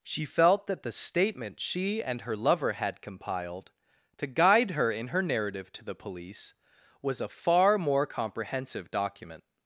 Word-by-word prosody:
She 155 - -3
felt 175 +8 +4
that 195 -2 -4
the - - -5
statement 195 +5 +1
she 200 +5 -1
and 125 - -5
her 115 -1 -4
lover 105 - +2
had - - -4
compiled, 90 -2 -8 0.5
to 145 - -4
guide 190 - +6
her 145 -8 +1
in 115 +3 -5
her 185 +8 +1
narrative 105 - -3
to - - -11
the - - -8
police, 90 +2 -8 0.5
was 135 -2 0
a - - -4
far 185 +5 +4
more 145 -6 +1
comprehensive 115 - -5
document. 100 -5 -5
135 Hz, 160 wpm, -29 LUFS, -, 0.5 s, guide